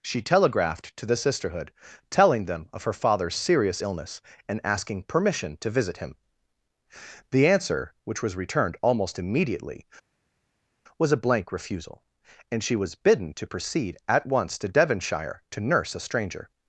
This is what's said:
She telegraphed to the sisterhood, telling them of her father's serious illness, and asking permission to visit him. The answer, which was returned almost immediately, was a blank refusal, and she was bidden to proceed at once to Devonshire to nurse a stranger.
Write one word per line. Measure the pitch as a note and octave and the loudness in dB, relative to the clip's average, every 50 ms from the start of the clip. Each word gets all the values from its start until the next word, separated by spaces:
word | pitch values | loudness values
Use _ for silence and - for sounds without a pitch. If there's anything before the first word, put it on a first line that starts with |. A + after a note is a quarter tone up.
| - | -10
She | - - B2 G#2+ | -4 -6 -6 0
telegraphed | - E3 G3 G3 C#3+ - G#2+ F2 E2 D#2+ - - - _ | 4 6 6 6 6 4 2 2 2 -2 -6 -10 -20 _
to | - - | -12 -2
the | G#2+ A#2+ | -2 -2
sisterhood, | - - C#3+ C3 - - F2 E2+ E2+ D2 - _ _ - - - - _ _ | 2 2 0 0 0 -4 -6 -6 -6 -8 -10 _ _ -20 -20 -20 -20 _ _
telling | - - G3 F#3+ C3 A2 G2 | 4 6 6 6 6 2 0
them | F2 F2 D#2+ E2 - - | -2 -4 -6 -6 -10 -12
of | G2+ - | -4 -4
her | A#2 G2+ | -4 -4
father's | - - A#2 G#2 F#2+ F2 F2 - | 2 2 2 4 2 0 -2 -2
serious | - - - F3 C#3+ G#2+ F#2+ F2+ - | -4 2 4 4 4 4 2 2 0
illness, | - G2+ F#2 E2 D2+ - - - _ - - _ _ | -4 -4 -4 -6 -8 -12 -14 -18 _ -20 -20 _ _
and | - G2+ A2 - | -6 -6 -2 0
asking | G2+ G#2 F#2+ - - A2 F#2+ - | -2 -2 -2 -2 -6 -8 -8 -8
permission | - - - G3 G#3 E3 - - D#2+ D2+ | -2 0 2 2 2 0 -2 -6 -8 -10
to | - - G#2+ | -6 -6 -2
visit | G#2+ C3 A2 F2+ - | 0 0 0 0 -4
him. | - E2 C2+ - _ _ _ _ _ _ _ _ _ _ _ _ _ _ _ - - - - - - _ _ | -8 -10 -12 -12 _ _ _ _ _ _ _ _ _ _ _ _ _ _ _ -20 -20 -20 -20 -20 -20 _ _
The | - C3 C#3 | 4 6 6
answer, | E3 G3 F#3 F#3+ - E2 C#2 C2 - _ _ _ | 6 4 2 2 -2 -2 -2 -4 -8 _ _ _
which | A2 A2 - - | -8 -6 -4 -4
was | G#2+ F2+ | -4 -4
returned | F#2 F#2 - - D#3 A#2 F2 D#2+ - | -4 -6 -2 0 0 0 0 -2 0
almost | - A#2+ B2 A2+ G2 - - - | 0 0 2 2 -2 -4 -4 -6
immediately, | F2+ F#2 G#2+ C#3+ F#3+ B2 F#2 - - C#2 - - _ _ - - _ _ _ _ _ _ _ _ _ _ _ _ _ _ _ _ _ - _ _ | -4 -2 0 0 0 -2 -4 -6 -8 -12 -14 -14 _ _ -20 -20 _ _ _ _ _ _ _ _ _ _ _ _ _ _ _ _ _ -20 _ _
was | E3 D3 | 2 2
a | D3 | 2
blank | B2 - A#2+ B2 A2 F2+ - | 2 4 2 2 2 0 -4
refusal, | F#2+ F2+ - - G2+ E2+ - - - _ _ _ _ _ _ _ - - _ _ | -8 -8 -6 -6 -8 -8 -8 -12 -18 _ _ _ _ _ _ _ -20 -20 _ _
and | A#2 A2+ | -4 -4
she | - - B2 | 0 0 0
was | G#2 G2 F2 - | 0 0 -2 -6
bidden | _ _ G3 A3 B2 F2+ D#2 | _ _ 4 4 4 2 -8
to | - - - | -8 -10 -12
proceed | - - F#2 - - - E3+ A#2+ F2+ D#2+ - _ | -10 -8 -8 -8 -4 -4 -4 -4 -4 -8 -8 _
at | - A2+ C#3+ - | 2 2 2 2
once | C3 C3+ B2 F#2+ E2 - - | 2 0 0 0 -2 -6 -6
to | - G2 | -6 2
Devonshire | - D3 E3 D#3 A#2+ F#2+ - - - D#2 D#2 C#2+ - - _ _ | 4 4 4 4 2 -2 -2 -4 -4 -4 -4 -8 -10 -12 _ _
to | - G#2+ | -8 -6
nurse | G#2 B2 E3+ B2 D2+ - - | -2 0 0 0 0 -2 -8
a | G#2 | -10
stranger. | - - - A#2+ G#2 F2+ - - - _ _ _ _ | -8 -4 -2 -2 -2 -4 -8 -12 -14 _ _ _ _